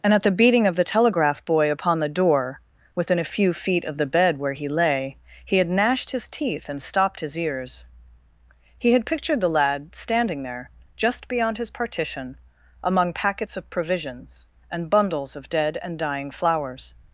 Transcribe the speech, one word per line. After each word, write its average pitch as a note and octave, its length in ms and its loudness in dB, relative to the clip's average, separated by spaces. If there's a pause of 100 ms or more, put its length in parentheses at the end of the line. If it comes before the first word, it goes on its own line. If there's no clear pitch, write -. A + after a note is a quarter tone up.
And G#3 120 6
at G3+ 80 2
the G#3 80 4
beating A#3 340 6
of F3+ 100 2
the F3 140 2
telegraph F3 560 2
boy D#3 260 4
upon E3 280 0
the D3+ 100 -2
door, D3 500 2 (360)
within F3 240 0
a E3 140 -6
few F#3+ 200 2
feet F3 320 -2
of C#3+ 120 -8
the D3 100 0
bed E3 320 2
where C#3 180 -4
he C#3+ 140 -6
lay, C#3+ 480 0 (260)
he F#3+ 140 0
had F#3 100 2
gnashed G#3 440 0
his B3+ 180 -4
teeth G#3 400 -6
and C#3+ 120 -6
stopped F#3+ 380 0
his D3+ 180 -6
ears. C3+ 460 -6 (960)
He A#3+ 160 2
had A#3+ 120 2
pictured D4+ 360 -2
the F3 80 2
lad C#3+ 440 0
standing G#3+ 500 -2
there, B2 260 -10 (260)
just - 320 -2
beyond A3+ 300 -2
his A#3 140 -6
partition, D3+ 680 -6 (440)
among F3+ 300 2
packets G3+ 460 -4
of - 120 -12
provisions D#3 760 -6 (240)
and E3+ 180 -6
bundles E3+ 460 0
of C#3 140 -12
dead D#3 340 0
and E3 160 -8
dying D3 320 -4
flowers. D3+ 640 -2 (180)